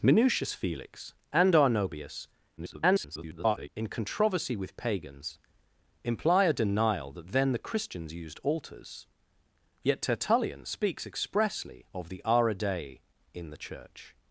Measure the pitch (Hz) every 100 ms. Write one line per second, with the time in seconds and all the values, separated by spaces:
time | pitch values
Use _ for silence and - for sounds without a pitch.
0 | 120 185 254 - - - 92 73 - -
1 | - _ _ 156 190 170 139 110 95 76
2 | 73 - - _ _ - 82 76 175 196
3 | 71 - 80 82 110 107 73 - 110 -
4 | 107 - 214 190 - 110 92 - 120 101
5 | 76 69 - - _ _ _ _ _ _
6 | 120 117 165 180 190 147 107 101 113 90
7 | 69 78 85 123 135 120 - 214 - 90
8 | 80 85 80 - 139 156 - 58 - -
9 | - _ _ _ _ _ _ _ 131 135
10 | - 117 - 240 143 69 - - 208 -
11 | 202 - - 202 214 - 69 64 - 92
12 | 82 92 113 120 117 98 104 90 71 67
13 | _ _ _ 87 82 76 - 71 62 -
14 | - _ _